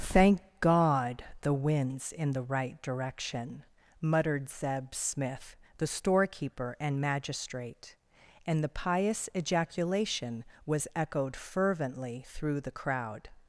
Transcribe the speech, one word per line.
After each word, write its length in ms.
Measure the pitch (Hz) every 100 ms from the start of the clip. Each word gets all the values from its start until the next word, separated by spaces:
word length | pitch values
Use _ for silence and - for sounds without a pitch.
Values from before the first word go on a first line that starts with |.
"Thank 380 | - 190 190 196 - _
God 640 | 165 170 165 139 247 240 - -
the 120 | 143
wind's 580 | 139 147 151 131 135 -
in 200 | 160 147
the 100 | 131
right 400 | 127 135 127 156
direction," 800 | - 127 131 - - 123 120 131 - _ _ _
muttered 480 | 160 160 160 143 135
Zeb 440 | - 139 135 131
Smith, 640 | - - - 131 135 - - - -
the 100 | 156
storekeeper 880 | - 202 190 196 - 139 - 123 123
and 200 | 147 139
magistrate. 960 | 143 143 139 135 - 127 120 - - - _ _ - -
And 180 | - 156
the 60 | 151
pious 600 | - 185 180 202 220 -
ejaculation 1080 | 190 156 170 165 - 175 196 220 - 120 117 - - -
was 220 | 151 - 170
echoed 400 | 156 151 135 123
fervently 880 | - 190 196 175 135 131 127 123 -
through 340 | - 151 143
the 120 | 131
crowd. 580 | - 143 131 113 107 - -